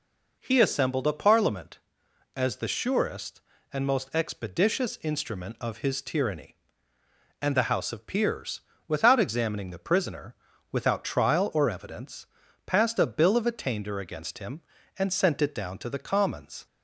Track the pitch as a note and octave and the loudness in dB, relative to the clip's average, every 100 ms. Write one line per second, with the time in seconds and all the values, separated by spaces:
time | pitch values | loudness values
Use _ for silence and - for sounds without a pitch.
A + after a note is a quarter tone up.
0 | _ _ _ _ - C4 G3 - C3 C3 | _ _ _ _ 2 4 4 4 0 2
1 | C#3 D3+ G3+ A3+ F#3 G2 D#2+ - _ _ | 0 2 4 6 4 -2 -10 -20 _ _
2 | _ _ _ - C3 - A2+ - A#3+ C4 | _ _ _ -2 -2 -2 -4 -2 0 0
3 | F2+ F#2+ - - _ _ _ C#3 C#3 C3+ | 0 -4 -12 -14 _ _ _ -4 0 0
4 | - D#3+ D#3+ - G#2+ F#2+ G#3 - B3 - | 0 -4 -4 -6 -6 0 0 2 -4 -4
5 | D#3 D3+ - G2 F2+ - A#2 - C#3 C3+ | -4 -4 -4 -6 -6 -6 -6 -2 -2 -2
6 | - D#3 A#2+ E2+ C2+ _ _ _ _ _ | -4 0 0 -2 -12 _ _ _ _ _
7 | _ _ _ _ D3 C3 A#2 G#2+ - G#2+ | _ _ _ _ 0 2 2 0 -2 -8
8 | - G3 G3+ C#2+ - - _ _ _ D3+ | -4 0 0 -2 -8 -12 _ _ _ 4
9 | A#3 B3+ D3 A2+ A2+ G#2 F#2 F2 - F#3 | 6 6 2 0 -2 -2 -6 -10 0 0
10 | F3 D#2+ F2 - _ _ _ C3 C3 G#2 | 0 -8 -12 -18 _ _ _ 0 2 0
11 | - - A#2 D#3 G3+ D#3 C#3 F2+ - E2+ | 0 2 4 2 2 2 2 0 -8 -10
12 | C3+ - - _ _ _ - F#3+ A3+ - | -10 -14 -18 _ _ _ 0 2 2 2
13 | C#3 G#2+ E3+ A3+ A3+ A#3 C#3 A2 G#2 G2+ | 2 4 4 4 0 -2 -4 -2 -4 -6
14 | F#2+ E2 D#2+ - G2+ D3+ _ _ _ - | -6 -8 -8 -8 -8 -10 _ _ _ -4
15 | F#3+ - F3 C#3+ D3 - F#2 F#2 A#2+ C3+ | -4 2 2 2 0 0 -6 -6 -6 -6
16 | - G3+ F#3+ D#2+ C#2+ - - _ | -2 0 2 -2 -12 -18 -18 _